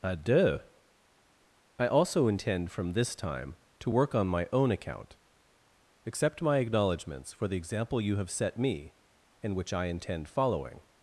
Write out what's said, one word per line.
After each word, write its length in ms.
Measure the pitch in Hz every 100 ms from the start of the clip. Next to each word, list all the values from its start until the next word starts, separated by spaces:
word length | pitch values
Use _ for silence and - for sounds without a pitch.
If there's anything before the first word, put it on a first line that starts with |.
Adieu! 580 | 95 87 80 143 160 71 - _ _ _ _ _ _ _ _ _ _ -
I 80 |
also 420 | 123 139 180 175 120
intend 440 | 101 - 92 87
from 220 | - 90
this 220 | 90 123
time 400 | - 85 65 67 - _ _
to 120 | -
work 260 | 117 139
on 140 | 117 95
my 180 | 87 87
own 180 | 127 135
account. 460 | 95 - 50 - - _ _ _ _ _ _ _ _ -
Accept 340 | - 151 -
my 180 | 160 143
acknowledgments 760 | 117 110 98 87 - 67 -
for 160 | - 101
the 80 | 95
example 440 | 82 107 117 127
you 140 | 104
have 160 | 101 92
set 260 | - 101 113
me, 380 | 131 80 73 _ _ _ _ _
and 140 | 107 95
which 160 | 90
I 140 | 90 90
intend 420 | 87 - 85 76
following. 540 | - 131 85 67 - _ _